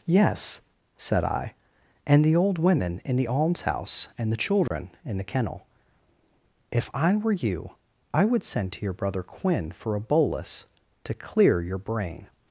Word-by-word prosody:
'Yes,' 185 +4 +5 0.4
said - - +2
I, - - -3 0.5
'and 145 0 +7
the 155 +1 +4
old 185 +2 +3
women 145 - +2
in 130 -3 0
the 130 -1 +1
almshouse 155 +8 0
and 110 -2 -2
the 115 - -1
children 200 - 0
in 110 -8 -5
the 95 - -4
kennel. 105 +2 -4 1.0
If 120 0 -1
I 165 +9 +3
were 215 +1 +1
you, 105 - -3 0.4
I 195 - +5
would 235 +1 +1
send 95 -2 0
to - - -8
your 100 -3 -3
brother 95 0 -4
Quinn 90 - -2
for 110 +3 -5
a 105 - -3
bolus 150 +7 0 0.4
to - - -5
clear 85 - +3
your 90 +3 -5
brain.' 100 -4 -6
125 Hz, 165 wpm, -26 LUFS, -, 1.0 s, and